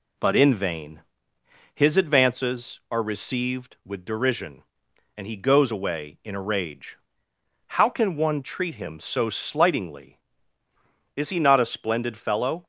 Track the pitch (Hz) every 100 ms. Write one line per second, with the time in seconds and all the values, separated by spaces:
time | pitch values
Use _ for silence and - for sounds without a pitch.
0 | _ _ 101 101 143 107 95 82 76 80
1 | _ _ _ _ _ _ _ - 147 156
2 | 160 139 127 - 127 123 - - _ 117
3 | 107 104 - 127 123 127 123 _ 95 98
4 | 90 110 127 117 82 69 _ _ _ _
5 | _ - 101 104 127 143 131 104 95 82
6 | 76 - 110 98 95 104 85 69 - -
7 | _ _ _ _ _ _ _ - 220 -
8 | 214 151 156 147 135 - 180 113 87 80
9 | - - 113 - - 147 180 147 87 71
10 | 67 _ _ _ _ _ _ _ _ _
11 | _ - 147 180 147 135 120 - 110 117
12 | 120 107 - 107 127 170